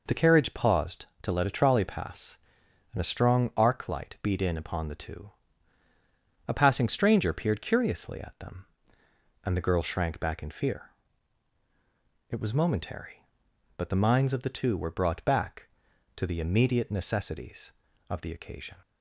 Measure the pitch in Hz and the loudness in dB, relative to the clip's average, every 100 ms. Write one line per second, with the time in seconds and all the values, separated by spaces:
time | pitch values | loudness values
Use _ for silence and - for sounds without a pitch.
0 | - - 165 160 - - 117 87 80 - | -4 2 6 6 4 0 4 4 0 -10
1 | - _ - 90 92 - 139 127 95 - | -16 _ -2 0 0 2 4 4 2 -6
2 | - - - - _ _ _ _ _ 107 | -10 -10 -14 -14 _ _ _ _ _ -4
3 | 95 - 123 123 123 - 113 - - 76 | -4 2 4 4 2 4 2 2 -6 -8
4 | - - 104 95 92 80 78 82 80 73 | -8 -6 -2 0 0 -2 -4 -6 -6 -8
5 | - - 101 _ _ _ _ _ _ _ | -12 -14 -16 _ _ _ _ _ _ _
6 | _ _ _ _ - - 139 - 120 - | _ _ _ _ -6 2 4 4 0 2
7 | 202 214 90 - 107 107 - 240 226 - | 4 6 4 0 -2 -2 0 0 2 -2
8 | - - - _ - 90 - _ _ _ | -6 -10 -12 _ -14 -14 -20 _ _ _
9 | _ _ _ _ 92 87 90 90 - - | _ _ _ _ -2 0 2 0 0 -2
10 | 85 - 80 80 76 - 139 - - _ | -2 -2 -6 -4 -10 -4 -4 -4 -12 _
11 | _ _ _ _ _ _ _ _ _ _ | _ _ _ _ _ _ _ _ _ _
12 | _ _ _ 117 107 127 170 104 - - | _ _ _ -4 -2 0 2 0 -4 -12
13 | - - _ _ _ _ _ - - 95 | -14 -20 _ _ _ _ _ -8 -2 2
14 | 107 127 135 123 127 - 127 92 85 - | 4 4 2 -2 -4 -2 -2 0 -4 0
15 | 90 82 - 131 85 - - _ _ _ | 0 0 0 0 -2 -10 -20 _ _ _
16 | _ - 90 82 80 101 123 120 - 101 | _ -8 -4 -2 0 2 2 2 -2 -4
17 | - 107 - 78 62 - - _ _ _ | -2 -4 -4 -8 -10 -14 -16 _ _ _
18 | _ 90 80 80 - - - - _ _ | _ -8 -6 -10 -12 -14 -14 -18 _ _